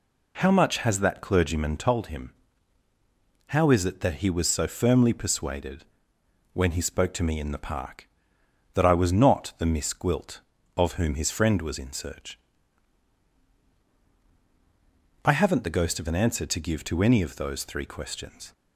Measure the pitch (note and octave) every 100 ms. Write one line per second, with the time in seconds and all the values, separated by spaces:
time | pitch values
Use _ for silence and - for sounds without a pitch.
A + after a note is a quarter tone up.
0 | _ _ _ - F#3 F#3+ E3 - A#2 G2+
1 | G2 - - F#2+ D#2 D#2+ D2+ D#2 - A#2+
2 | F#2+ C#2+ B1+ _ _ _ _ _ _ _
3 | _ _ _ _ _ D3 D#3+ A#2 F2+ -
4 | F#2 D2 G2 E2+ E2 - E2 - A#2 B2+
5 | A#2+ - - - C#2+ C#2 C2+ C#2+ - _
6 | _ _ _ _ _ F#2 F2+ E2 - -
7 | F#2 - E2 D#2 D2 C#2+ - C#2+ C2 -
8 | _ _ _ _ _ _ _ - F2+ F2
9 | F2+ F#2+ C3+ G#2 - - E2 D#2 - -
10 | F#2 D#2+ - - _ _ _ - F2 -
11 | D#2+ D2 D#2 - A2 G2 D#2+ C#2 C2 -
12 | C#2+ - - - _ _ _ _ _ _
13 | _ _ _ _ _ _ _ _ _ _
14 | _ _ _ _ _ _ _ _ _ _
15 | _ _ C#3 C#3+ G3 E3+ A2 F2+ E2+ -
16 | D#2+ E2 A#2 - D2+ F#2 D#2+ D2+ - E2
17 | G#2+ A#2+ D#2 - C#2 C#2 - D2 C2+ -
18 | C#2+ - - - - _ _